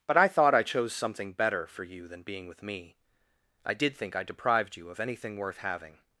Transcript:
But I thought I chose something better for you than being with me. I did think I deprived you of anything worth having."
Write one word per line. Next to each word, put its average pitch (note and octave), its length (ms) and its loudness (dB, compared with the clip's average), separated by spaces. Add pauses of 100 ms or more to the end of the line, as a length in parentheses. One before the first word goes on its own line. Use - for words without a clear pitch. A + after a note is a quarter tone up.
But D3+ 100 4
I F#3+ 100 8
thought D3 260 6
I A#2 100 8
chose A#2+ 300 0
something G#2 400 -4
better G2+ 320 0
for - 180 -12
you F2 240 -12
than F2 140 -14
being F#2 260 -10
with E2 140 -16
me. G2 360 -10 (640)
I A2 100 -2
did C#3 220 0
think G2 200 -8
I F#2+ 80 -4
deprived A2 520 0
you E2+ 140 -14
of F2 100 -12
anything A2 380 -6
worth G2 200 -6
having." F2 420 -8 (200)